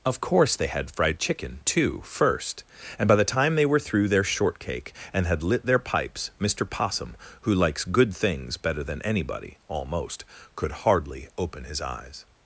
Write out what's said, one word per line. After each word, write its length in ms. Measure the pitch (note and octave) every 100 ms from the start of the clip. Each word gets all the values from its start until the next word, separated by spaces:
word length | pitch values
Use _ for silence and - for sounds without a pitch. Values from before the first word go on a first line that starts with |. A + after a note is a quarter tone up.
"Of 160 | C3 -
course 360 | - F3+ D3
they 100 | -
had 300 | C#2 D#2 C#2
fried 240 | - D#2+ D#2+
chicken, 400 | - E3 C2 C2
too, 380 | - F3 B2+ -
first, 600 | - - C#3+ - - - - - - -
and 100 | G#2+
by 80 |
the 80 | G#2
time 300 | G2+ C3 D3
they 140 | D#3+ D3
were 120 | D3
through 280 | - G#2+ G2+
their 160 | G2
shortcake 680 | G2+ - G2 - - B1+ - - -
and 140 | G2 E2+
had 160 | E2
lit 240 | E2+ A#2+ A#2+
their 100 | B2+
pipes 540 | - F2 B1 - - _
Mister 260 | G#2 -
'Possum, 500 | G#2 - G#2 - A#1+ - - -
who 120 | -
likes 320 | F#2+ E2+ D2+
good 300 | - G#2+ A#2+
things 420 | F#2 G#2 C#2+ B1 -
better 260 | D#2+ D2
than 200 | C#2+ D2
anybody, 560 | G#2+ G#2+ C2+ G1+ - - -
almost, 580 | D#2 C2+ E2 C2+ - - - -
could 340 | - D2+ D2 A2+
hardly 380 | F#2 C#2+ C2+ - -
open 280 | F2 -
his 160 | B1 C#2+
eyes. 440 | C2+ A#1 - - - _